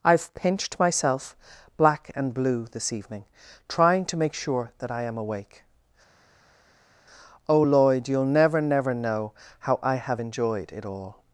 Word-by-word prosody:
I've 170 0 +4
pinched 195 +5 -2
myself 160 -7 +1 0.4
black 155 -1 +3
and 135 -2 -3
blue 125 -2 -1
this 115 -1 -4
evening, 105 -2 -10 0.4
trying 175 +2 +4
to 175 - -4
make 155 -2 0
sure 125 -6 -4
that 125 -1 -8
I 120 0 -4
am 115 -1 -6
awake. 105 -2 -9 1.8
Oh, 155 0 +6
Lloyd, 135 -3 +4
you'll 135 0 +1
never, 160 +1 +5
never 140 -3 +1
know 110 -3 -4 0.3
how - - 0
I 130 0 +1
have 125 -1 -4
enjoyed 115 -3 -4
it 105 0 -11
all." 95 0 -12
130 Hz, 150 wpm, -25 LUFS, 115-155 Hz, 1.8 s, Oh